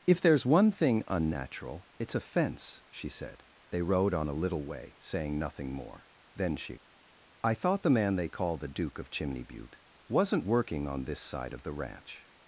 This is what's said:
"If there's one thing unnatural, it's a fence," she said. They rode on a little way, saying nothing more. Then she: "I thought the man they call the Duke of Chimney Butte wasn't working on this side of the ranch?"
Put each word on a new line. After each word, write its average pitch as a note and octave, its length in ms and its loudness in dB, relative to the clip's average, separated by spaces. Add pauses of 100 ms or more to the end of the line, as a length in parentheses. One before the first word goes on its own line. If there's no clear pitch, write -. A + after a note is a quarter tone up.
"If F3 120 6
there's D#3+ 260 6
one F#3 260 8
thing B2+ 360 4
unnatural, D#2 800 -2 (120)
it's - 160 -4
a A#2+ 40 0
fence," - 720 -4
she - 180 -10
said. B1+ 360 -10 (260)
They F2 120 -2
rode F#2 320 4
on D#2 140 0
a D2 60 -2
little D#2+ 320 -2
way, C#2 340 -12
saying D2+ 380 -4
nothing C#2+ 360 -4
more. A1+ 360 -12 (260)
Then E2+ 200 -2
she: B1 220 -10 (680)
"I A2+ 100 2
thought - 320 -2
the E3 80 2
man G#2 240 4
they F2 140 0
call E2+ 280 -2
the C#2+ 120 -8
Duke D2 300 -4
of D2 120 -10
Chimney C2+ 320 -4
Butte A1 340 -14 (300)
wasn't E3+ 400 0
working G2 400 0
on C#2 180 -4
this C#2+ 160 -6
side B1+ 320 -6
of B1 100 -12
the D#2 100 -6
ranch?" C2 560 -10 (180)